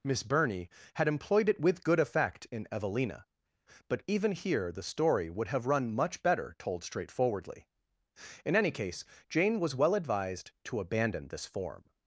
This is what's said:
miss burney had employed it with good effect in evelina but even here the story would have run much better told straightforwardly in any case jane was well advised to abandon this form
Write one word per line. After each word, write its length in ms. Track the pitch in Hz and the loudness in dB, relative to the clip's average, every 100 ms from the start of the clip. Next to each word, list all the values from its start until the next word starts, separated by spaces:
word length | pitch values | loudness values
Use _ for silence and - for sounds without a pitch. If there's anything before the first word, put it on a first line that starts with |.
miss 200 | 135 131 | -2 -4
burney 440 | 107 147 147 92 87 - - | 2 4 4 0 -8 -14 -12
had 120 | - 151 | 0 2
employed 400 | 151 - 208 208 | 2 4 4 6
it 120 | 208 | 4
with 260 | 165 180 | 2 2
good 160 | - 165 | 2 4
effect 480 | 147 156 123 - - | 4 2 0 -2 -10
in 160 | 113 104 | -8 -6
evelina 540 | 107 101 107 123 73 _ _ _ _ _ - _ | -4 -2 0 -2 -4 _ _ _ _ _ -20 _
but 140 | 127 - | -4 0
even 240 | 208 214 | 0 0
here 400 | 180 196 131 87 | -2 0 0 0
the 100 | 87 | -6
story 480 | - - 160 113 82 | -8 0 2 2 0
would 180 | 90 107 | -4 -2
have 200 | 131 120 | -2 2
run 260 | 143 120 | 0 0
much 300 | 110 170 - | 0 -2 0
better 320 | 175 165 - - | 0 0 -2 -8
told 240 | - 90 | -6 -6
straightforwardly 880 | - 104 82 - 127 98 87 - _ _ _ _ _ - - - | -6 -8 -6 0 0 0 -6 -14 _ _ _ _ _ -20 -20 -8
in 120 | 151 196 | 0 0
any 160 | 196 | 0
case 320 | 135 98 - - - _ | -2 -6 -8 -16 -20 _
jane 320 | 156 196 226 | 0 0 0
was 160 | 165 127 | -2 2
well 180 | 151 | 2
advised 560 | 208 147 104 95 92 - _ | 2 -2 -2 -2 -8 -12 _
to 160 | - 113 | -6 -6
abandon 480 | 87 110 113 85 71 | -2 0 0 -2 -8
this 180 | 80 - | -10 -10
form 380 | 101 90 50 _ _ | -8 -8 -10 _ _